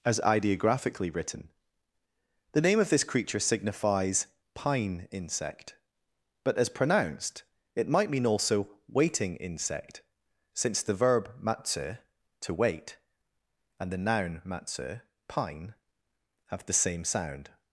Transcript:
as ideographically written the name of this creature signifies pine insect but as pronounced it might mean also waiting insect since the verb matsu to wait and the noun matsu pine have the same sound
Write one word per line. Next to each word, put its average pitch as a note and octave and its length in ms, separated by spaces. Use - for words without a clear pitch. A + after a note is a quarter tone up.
as A#2 180
ideographically G#2 920
written D#2 380
the D#3 80
name F#3+ 180
of F#3+ 100
this D3+ 140
creature G#2 380
signifies G2 840
pine G2+ 560
insect D#2+ 640
but C3 120
as A#2 120
pronounced - 760
it A#2 140
might F#3 200
mean C3 160
also G#2+ 640
waiting B2+ 480
insect - 680
since - 280
the G#2+ 120
verb A#2 480
matsu G#2 560
to - 140
wait F2 440
and F#2 140
the F#2 60
noun F#2 480
matsu F2 560
pine E2+ 480
have - 200
the - 160
same E2+ 220
sound C#2+ 480